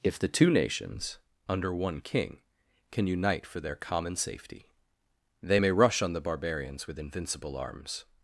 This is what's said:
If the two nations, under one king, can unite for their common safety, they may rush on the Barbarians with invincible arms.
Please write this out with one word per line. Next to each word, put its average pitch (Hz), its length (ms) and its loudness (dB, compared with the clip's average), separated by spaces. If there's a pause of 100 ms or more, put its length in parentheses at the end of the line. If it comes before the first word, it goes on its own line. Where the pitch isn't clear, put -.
If - 160 2
the 95 120 0
two 175 200 6
nations, - 680 -2 (320)
under 92 260 0
one 87 240 -2
king, - 400 -4 (500)
can - 160 0
unite 92 400 0
for - 140 -8
their 73 160 -6
common 85 400 -4
safety, - 560 -8 (720)
they 98 160 6
may 98 140 6
rush 107 320 6
on 87 100 -2
the 82 80 -2
Barbarians 76 680 -4
with 76 140 -10
invincible 76 560 -6
arms. - 500 -8 (180)